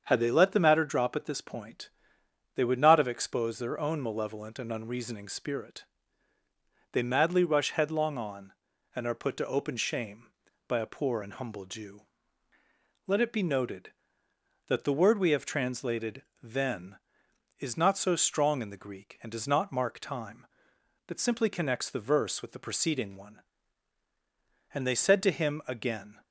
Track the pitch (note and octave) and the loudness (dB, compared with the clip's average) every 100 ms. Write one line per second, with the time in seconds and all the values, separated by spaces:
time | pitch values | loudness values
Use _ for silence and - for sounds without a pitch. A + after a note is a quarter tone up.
0 | - B2+ A#2 C3+ F#3+ G#3 D#3+ D#3 D3 C#3+ | 2 2 4 6 6 6 6 6 2 0
1 | B2 D3+ - C#3+ - A#2+ G#2+ - - _ | 0 -2 -6 -8 -8 -10 -10 -16 -20 _
2 | _ _ _ _ _ - B2 B2 D3+ D#3+ | _ _ _ _ _ -2 0 6 8 8
3 | B2+ A#2+ - B2+ A#2 A2 A#2+ D3 D3+ D#3+ | 6 -2 -4 -2 -2 -2 -4 -2 -2 -2
4 | B2 G#2+ G#2+ G#2+ G#2+ A2+ A#2 A2+ A2+ B2 | -2 -2 -4 -6 -10 -10 -6 -6 -6 -6
5 | A#2 G#2+ G2+ - - C#3 G#2 - - _ | -6 -10 -10 -10 -6 -8 -8 -18 -20 _
6 | _ _ _ _ _ _ _ _ _ B2+ | _ _ _ _ _ _ _ _ _ -2
7 | B2 C3 E3 F3+ F3 D3 C#3+ - D3+ D#3 | 0 2 4 4 4 2 2 0 0 0
8 | D#3 C#3 G#2+ G2+ G2 _ _ _ _ - | -2 -2 -6 -8 -16 _ _ _ _ -6
9 | A#2+ A#2 C#3 C3 C#3 C3+ C#3 A#2+ - C#3 | -4 -2 -4 -4 -2 -2 -2 -4 -4 -4
10 | A2 G#2+ - _ _ _ _ A#2+ A2 - | -6 -12 -20 _ _ _ _ -2 -2 -2
11 | C#3 A#2 G2+ - B2 G#2 F#2 A2 G2+ G#2 | -2 -2 -6 -8 -8 -8 -10 -12 -12 -16
12 | _ _ _ _ _ _ _ _ _ _ | _ _ _ _ _ _ _ _ _ _
13 | - G3+ A#3 A3 F3+ C3+ A#2+ F#2 - _ | -2 2 2 0 2 2 0 -4 -12 _
14 | _ _ _ _ _ _ _ B2+ - C#3 | _ _ _ _ _ _ _ 0 2 4
15 | F#3+ G#3+ F3+ D3 - D3+ B2+ B2 B2+ A#2 | 4 6 2 2 0 -2 -2 -2 -2 -2
16 | A2 G#2 _ _ A#2 B2 C3+ G2 F#2 G#2 | -4 -8 _ _ -6 -2 -2 -4 -10 -18
17 | _ _ _ _ _ _ C3 A#2 F3 F#3+ | _ _ _ _ _ _ -8 2 2 2
18 | F#3 E3+ - - D3 D3 G#2 G2+ G#2 G2 | 0 2 2 2 2 2 -4 -10 -12 -14
19 | - - A#2 A2+ A#2+ D3 F#3+ B2+ B2 - | -14 -16 -8 -8 2 2 2 -2 -2 -4
20 | - C3 G#2+ A2+ - _ _ _ _ _ | -8 -8 -8 -16 -20 _ _ _ _ _
21 | - E3+ - A#3 A3 - D3 B2+ - B2 | -12 -4 -2 0 0 0 -2 -2 -4 -6
22 | G#2+ D3 G#2+ - - - - - E3 C3+ | 2 2 2 -6 -10 -10 -8 -2 0 0
23 | G2+ G2 G2+ G#2+ _ _ _ _ _ _ | -4 -8 -16 -20 _ _ _ _ _ _
24 | _ _ _ _ _ _ _ C#3+ B2+ B2 | _ _ _ _ _ _ _ -2 0 2
25 | - G3 G3 D3 D3+ D3 - A#2+ B2 A2 | 4 6 4 2 -2 -2 -6 -4 -4 -4
26 | G#2 G2+ _ | -10 -20 _